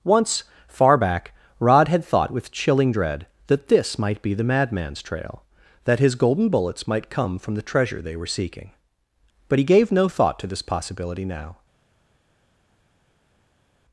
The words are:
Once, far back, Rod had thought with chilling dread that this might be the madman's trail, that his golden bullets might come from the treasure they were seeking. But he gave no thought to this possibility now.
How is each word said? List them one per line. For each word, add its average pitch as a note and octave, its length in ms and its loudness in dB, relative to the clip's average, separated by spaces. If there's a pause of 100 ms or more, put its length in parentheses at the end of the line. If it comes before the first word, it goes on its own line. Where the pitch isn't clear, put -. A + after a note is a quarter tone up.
Once, A3 400 2 (240)
far C3+ 300 4
back, F#2 360 -2 (260)
Rod C3 280 6
had E3 160 0
thought - 280 0
with A#2+ 200 -8
chilling C3+ 400 0
dread D#2+ 360 -4 (200)
that - 200 0
this - 320 2
might G#2 220 -2
be G2+ 120 -4
the G#2 100 -4
madman's A2+ 580 -2
trail, - 420 -10 (420)
that A#2+ 140 2
his C3 160 4
golden C#3+ 340 2
bullets F#2 380 -4
might A2 240 -4
come G2 260 -4
from G#2 180 -8
the G#2 60 -6
treasure B2 400 -4
they D#2+ 140 -10
were E2+ 120 -10
seeking. - 440 -8 (760)
But C3+ 120 2
he C#3 60 2
gave G3 280 4
no F#3+ 160 2
thought G2 320 0
to G2 80 -8
this F2+ 140 -8
possibility F2+ 640 -6
now. E2 340 -10 (2250)